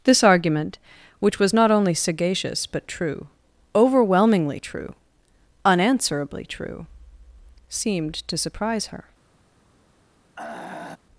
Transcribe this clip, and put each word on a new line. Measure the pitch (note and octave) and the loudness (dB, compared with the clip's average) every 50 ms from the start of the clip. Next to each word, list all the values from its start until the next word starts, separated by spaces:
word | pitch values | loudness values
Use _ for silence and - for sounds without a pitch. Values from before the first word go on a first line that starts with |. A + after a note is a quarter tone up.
| _ | _
This | C4 C4 - - | 4 4 6 6
argument | G#3 F#3 F3 E3+ E3 D3+ D3+ D#3 F3+ - _ _ - - - - - _ _ | 6 6 6 2 0 0 0 -2 -6 -10 _ _ -20 -20 -20 -20 -20 _ _
which | G3+ G#3 - - | 0 0 2 2
was | G3+ F#3+ | 0 2
not | G#3+ A3+ A3+ G#3+ | 4 4 4 6
only | G#3+ G#3 G3+ F#3 | 4 4 4 2
sagacious | E3 - - - E3 D#3 E3+ F3+ F#3+ - - - - - - | 0 0 -2 -4 -2 -2 -2 -2 -2 -4 -6 -6 -6 -8 -8
but | - - D3 _ | -6 -8 -10 _
true, | - - - F3+ D#3 - - - C#3+ _ _ _ _ _ _ _ _ _ | -10 -8 -6 -6 -6 -6 -8 -12 -18 _ _ _ _ _ _ _ _ _
overwhelmingly | G#3 A#3 C4 C4 C4 A#3 F#3+ F#3 F3+ G#3+ A3+ A3 F#3 D#3 C#3+ C3+ - | 4 4 4 4 2 4 4 4 4 6 4 4 2 2 -2 -4 -8
true, | - - - - - - - _ _ _ _ _ _ _ _ _ _ _ _ _ _ | -12 -12 -12 -12 -12 -12 -14 _ _ _ _ _ _ _ _ _ _ _ _ _ _
unanswerably | G3 F#3 F3 F#3 A#3 C4+ A3+ - - D#3+ C#3+ C#3+ - - - - | 2 2 4 4 2 2 0 -2 -4 -4 -4 -6 -6 -10 -14 -12
true, | - - - - - - - D#3+ - - - - - - - - - - - - - - - _ _ | -12 -12 -12 -10 -12 -12 -14 -16 -18 -20 -20 -20 -20 -20 -20 -20 -20 -20 -20 -20 -20 -20 -20 _ _
seemed | - - - A3+ G3+ F3 D#3 D#3 D#3+ - - - | -10 -6 -4 -4 -4 -2 -4 -6 -8 -10 -10 -8
to | F#3 | -6
surprise | E3+ - E3 - - G#3 A3 A3+ G#3+ - | -6 -6 -8 -6 -6 -6 -4 -4 -4 -6
her. | - - - - _ _ _ _ _ _ _ _ _ _ _ _ _ _ _ _ _ _ _ _ _ _ _ _ _ _ - - - - - - - - - - C#4 - _ _ _ _ | -8 -12 -18 -20 _ _ _ _ _ _ _ _ _ _ _ _ _ _ _ _ _ _ _ _ _ _ _ _ _ _ -16 -16 -14 -14 -14 -14 -14 -14 -14 -14 -16 -18 _ _ _ _